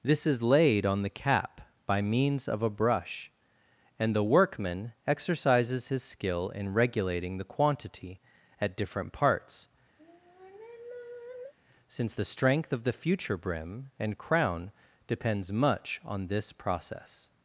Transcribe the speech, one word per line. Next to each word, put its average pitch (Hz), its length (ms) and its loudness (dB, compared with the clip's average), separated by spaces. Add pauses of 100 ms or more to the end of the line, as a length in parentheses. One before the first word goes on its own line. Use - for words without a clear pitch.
This 147 220 4
is 135 160 4
laid 120 420 6
on 98 200 2
the 98 100 -2
cap - 480 0 (240)
by 101 160 2
means 131 460 0
of 110 160 0
a 113 80 0
brush, 107 580 0 (720)
and 113 160 2
the 107 80 4
workman 107 680 2 (120)
exercises 127 840 2
his 135 120 -2
skill 90 480 -2
in 98 240 -6
regulating 95 640 0
the 95 60 -6
quantity - 760 -4 (400)
at 98 160 -2
different 98 360 -4
parts, - 560 0 (2250)
since - 280 -6
the 104 120 -4
strength 139 480 0
of 117 120 -6
the 120 100 0
future 160 420 -2
brim 90 540 -6 (100)
and 107 180 -2
crown 104 540 0 (340)
depends 101 460 -2
much 120 540 0
on 98 220 -6
this 104 260 -4
process. - 760 -6 (160)